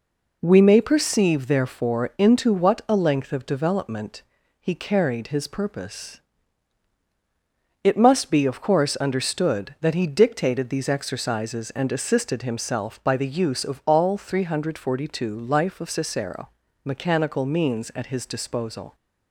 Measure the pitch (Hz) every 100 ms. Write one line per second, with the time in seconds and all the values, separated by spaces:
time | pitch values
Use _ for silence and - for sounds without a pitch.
0 | _ _ _ _ 170 190 196 214 - 302
1 | - - 185 151 123 139 131 - 120 117
2 | 123 - 202 240 240 190 180 233 - 208
3 | 165 139 - 139 - 139 160 196 - 110
4 | 107 - _ _ _ _ - 175 - 202
5 | 156 117 110 147 - - 202 - 95 -
6 | - - _ _ _ _ _ _ _ _
7 | _ _ _ _ _ _ _ _ 196 202
8 | 240 269 - 151 135 - - 185 147 -
9 | 139 131 - - 180 104 95 - 160 160
10 | 175 139 220 - 139 127 123 135 131 139
11 | - 127 - 110 110 117 110 - 135 131
12 | - 233 - 123 123 117 - 117 104 -
13 | - 131 135 147 175 127 139 131 - 156
14 | 180 202 - 185 170 151 156 156 - 127
15 | 151 - 117 107 117 147 185 - - -
16 | 156 135 95 - - _ _ _ - 135
17 | 175 160 156 147 135 165 156 113 117 -
18 | - 127 - - - 123 113 104 - _
19 | _ _ _